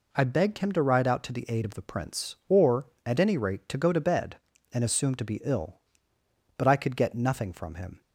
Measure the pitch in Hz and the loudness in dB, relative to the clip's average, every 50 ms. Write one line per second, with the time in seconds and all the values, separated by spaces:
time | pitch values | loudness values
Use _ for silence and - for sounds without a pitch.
0 | _ _ _ - 135 127 127 156 190 208 208 - 196 202 190 175 147 135 127 127 | _ _ _ 0 0 2 2 2 2 2 0 -4 -4 -2 0 0 2 4 4 4
1 | 127 127 123 127 - - 120 120 120 - 117 113 110 101 - - - - - 101 | 4 2 0 -2 -4 -8 -10 -8 -6 -2 -2 -2 -2 -4 -6 -10 -14 -8 -8 -6
2 | 76 - - - - - - _ _ _ 190 202 175 127 120 127 143 _ _ _ | -6 -6 -8 -10 -10 -10 -14 _ _ _ 6 6 6 6 4 2 -4 _ _ _
3 | _ 120 120 127 185 220 202 139 107 95 98 98 _ - - 135 151 170 175 160 | _ -2 2 2 2 2 2 0 0 -2 -2 -4 _ -8 -4 0 0 2 2 2
4 | 147 175 175 107 - 95 - _ _ _ _ _ _ _ - 120 120 110 - - | 2 2 0 0 -2 -4 -14 _ _ _ _ _ _ _ -2 -2 0 0 0 0
5 | 143 135 127 - 113 107 107 104 - - 135 101 80 98 - _ _ _ _ _ | 0 -2 -2 -2 -4 -6 -6 -4 -2 -2 -2 -2 -2 -6 -12 _ _ _ _ _
6 | _ _ _ _ _ _ _ _ _ _ _ - 123 131 143 139 - 139 127 - | _ _ _ _ _ _ _ _ _ _ _ 0 4 4 4 4 0 -4 0 0
7 | 120 - - 117 120 131 131 - 113 95 87 - 87 82 78 85 92 87 87 _ | -2 0 0 0 0 0 0 -2 -6 -8 -6 -10 -10 -10 -10 -10 -12 -12 -12 _
8 | _ _ | _ _